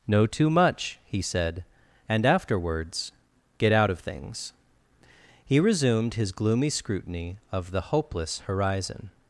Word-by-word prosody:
"Know 105 0 +5
too 155 +7 +2
much," 160 - +3
he 100 - -4
said; 90 0 -2 0.4
and 110 0 +1
afterwards, 85 - +1 0.5
"Get 110 -1 +4
out 105 -2 +5
of 90 - -5
things." - - -9 0.9
He 135 - +4
resumed 130 - +3
his 110 -4 -2
gloomy 115 +9 +1
scrutiny 90 -6 -5
of 95 -1 -5
the 95 -1 -2
hopeless 95 - -2
horizon. 95 +1 -3
105 Hz, 130 wpm, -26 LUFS, 90-120 Hz, 0.9 s, Know